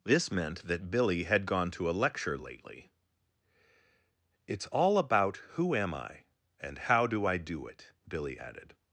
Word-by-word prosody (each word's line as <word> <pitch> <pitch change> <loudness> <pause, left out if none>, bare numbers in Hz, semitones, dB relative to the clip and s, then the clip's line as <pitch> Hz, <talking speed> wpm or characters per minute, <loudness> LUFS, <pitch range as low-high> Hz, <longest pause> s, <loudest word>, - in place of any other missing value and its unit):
(This 170 +4 +4
meant 85 -2 -3
that 85 +1 -4
Billy 90 -6 +2
had 100 +2 +3
gone 95 -2 0
to 90 -1 -3
a 85 - -1
lecture - - 0
lately.) - - -15 1.6
"It's - - -5
all 190 +5 +4
about 100 - +3 0.2
Who 170 +1 +1
am 100 -4 0
I? 65 -3 -10 0.4
and - - -10
How 115 0 +5
do 110 -3 0
I 90 -2 +2
do 85 -1 -8
it?" - - -17
Billy 65 - -6
added. - - -15
95 Hz, 160 wpm, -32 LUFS, 85-115 Hz, 1.6 s, How